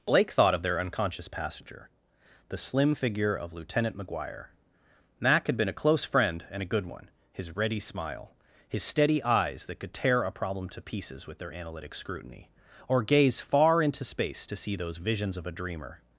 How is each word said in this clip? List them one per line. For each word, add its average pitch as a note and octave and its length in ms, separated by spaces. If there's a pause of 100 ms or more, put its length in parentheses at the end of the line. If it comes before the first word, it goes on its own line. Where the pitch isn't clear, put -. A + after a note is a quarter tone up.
Blake D#3 260
thought G2 240
of E2+ 80
their F2+ 160
unconscious F#2 480
passenger - 600 (600)
the F#2+ 80
slim C#3+ 360
figure G#2 440
of E2 180
Lieutenant G2+ 420
McGuire. D#2+ 520 (760)
Mac C#3 260
had B2 100
been G#2+ 120
a - 140
close D#3 220
friend F#2 460
and G2 120
a F#2 100
good G2 140
one; - 240 (240)
his E2+ 240
ready A2 220
smile; D2+ 560 (340)
his - 140
steady D3 400
eyes F#2 420
that F2 140
could - 160
tear B2+ 280
a F#2 80
problem F#2+ 380
to - 140
pieces C#2+ 440
with D#2 120
their E2+ 120
analytic D#2+ 440
scrutiny B1 560 (360)
or B2+ 160
gaze C#3+ 380
far D#3+ 400
into C#3+ 240
space - 420
to G2+ 100
see G2+ 180
those E2+ 220
visions G2+ 400
of F2+ 100
a F2 60
dreamer! E2+ 500 (160)